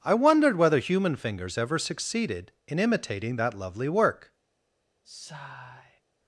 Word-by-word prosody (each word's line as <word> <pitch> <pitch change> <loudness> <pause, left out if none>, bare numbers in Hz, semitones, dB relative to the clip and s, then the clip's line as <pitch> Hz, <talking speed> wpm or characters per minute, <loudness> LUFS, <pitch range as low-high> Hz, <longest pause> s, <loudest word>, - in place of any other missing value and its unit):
I 190 - +3
wondered 295 - +5
whether 165 -2 +5
human 185 -5 0
fingers 90 -7 -8
ever 135 +8 -1
succeeded 175 - -4 0.2
in 150 - -6
imitating 125 - -1
that 120 +1 -2
lovely 100 +7 -7
work. 215 +8 +1
155 Hz, 115 wpm, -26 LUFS, -, 0.2 s, wondered